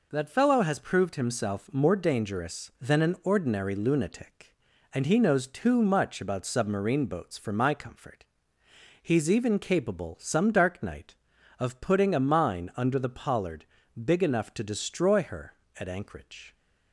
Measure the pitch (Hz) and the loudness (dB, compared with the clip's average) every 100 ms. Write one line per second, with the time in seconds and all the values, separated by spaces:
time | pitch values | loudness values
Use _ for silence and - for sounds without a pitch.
0 | _ 147 151 - 285 262 165 147 - 185 | _ -6 -2 2 4 4 2 -2 0 2
1 | 180 - 120 123 107 101 - 135 147 202 | 2 0 -4 -2 -4 -4 -4 2 4 4
2 | 170 127 104 98 85 - - _ 123 151 | 2 0 -2 -4 -6 -10 -14 _ 0 2
3 | 160 180 - 208 143 101 98 98 110 147 | 2 0 0 0 0 -2 -2 -2 0 0
4 | 90 - - _ - _ _ _ _ 135 | -2 -8 -20 _ -20 _ _ _ _ -4
5 | 135 226 208 139 127 - 233 247 208 190 | 2 4 4 2 0 -2 2 4 4 2
6 | 127 - 98 98 - 127 104 101 104 139 | 0 -6 -6 -6 -4 -2 -2 -2 0 0
7 | 117 87 - - - 104 131 151 117 - | -2 -6 -10 -12 -6 0 0 -2 -10 -20
8 | - - _ _ _ _ _ - - _ | -20 -20 _ _ _ _ _ -20 -20 _
9 | - 165 151 220 247 202 - 180 117 87 | 0 0 4 2 2 -2 0 -2 -2 -8
10 | 82 - - 156 214 208 180 - 95 73 | -10 -10 -2 0 2 4 2 0 -10 -10
11 | - _ _ _ _ _ 123 - - 190 | -16 _ _ _ _ _ -6 -6 0 2
12 | 196 156 135 160 143 87 87 - 127 127 | 4 2 2 4 2 -2 -8 -2 -2 0
13 | 127 127 151 120 90 80 _ _ _ - | -4 -6 -4 -2 -4 -10 _ _ _ -10
14 | 117 175 180 120 101 - 107 104 - - | -2 0 2 0 -4 -10 -8 -6 -8 -2
15 | 180 208 - 82 76 _ _ - 90 90 | 2 2 0 -10 -14 _ _ -12 -8 -8
16 | 104 - - - - _ _ _ _ | -10 -16 -18 -20 -20 _ _ _ _